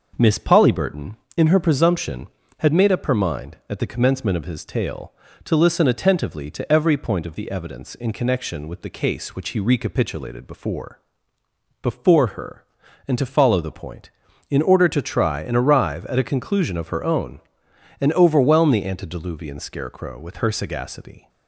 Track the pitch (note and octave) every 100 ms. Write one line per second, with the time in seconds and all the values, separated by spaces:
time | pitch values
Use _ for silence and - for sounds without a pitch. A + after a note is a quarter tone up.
0 | _ - A#2 - - F#3+ F3 E2 C#2+ D2
1 | D2 G#2+ _ - D#3 F#3 - C3+ E3+ F3
2 | - - - _ _ _ D#3 D#3+ G3+ F#3+
3 | - A#2 F2+ B1+ C2+ - _ G2+ A2 A#2
4 | B2+ C3+ A2 F2 D2+ D#2 - A#2+ F2 G1+
5 | - _ _ _ - D#3 E3+ - D3 A#2
6 | F#3+ F#3 F#2 D#2+ C#2+ - - D#3 D#3+ D3
7 | - F#2 E2 D#2 - F#2+ E2 B1 - -
8 | A#2 - A#2+ B2+ - D#2+ D2+ F2 G2 -
9 | C3+ D#2+ - - - G#2+ G2 B2 F#2+ -
10 | A2 D#2 B1 A#1+ B1 D#2+ G#2+ E2 - -
11 | _ _ _ _ _ _ _ _ B2+ -
12 | - E3 A#2 - G#1+ - _ _ _ _
13 | - B2+ C3+ - C3 F#2+ D#2 - C#2 A1
14 | - _ _ _ _ C#3+ D#3 F#3 F3 -
15 | - - F2 D2 D#2+ A#2+ B2+ C#3+ F2+ D2
16 | F#2+ B2+ - C3+ - G3+ C3+ E2+ D#2+ E2+
17 | - D3+ C2+ C#2+ _ _ _ _ _ _
18 | C#3 F3 F3 D3+ C3 D#3+ D#3+ A#2 F#2+ F#2
19 | E2+ E2+ F2 D#2 D#2 C#2+ - D#2 C2 -
20 | C#2+ A#1+ E2+ - A2+ - E2+ D2+ C2+ -
21 | - C#2+ _ _